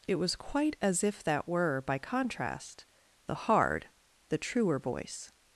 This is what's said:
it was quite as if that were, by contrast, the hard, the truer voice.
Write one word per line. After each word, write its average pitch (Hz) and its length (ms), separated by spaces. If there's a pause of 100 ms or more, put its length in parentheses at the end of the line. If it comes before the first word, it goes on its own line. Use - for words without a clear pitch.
it 196 80
was 170 200
quite 302 460
as 196 220
if 208 200
that 151 240
were, 170 380
by 135 120
contrast, - 880 (420)
the 131 80
hard, 113 520 (420)
the 156 80
truer 175 420
voice. - 520 (240)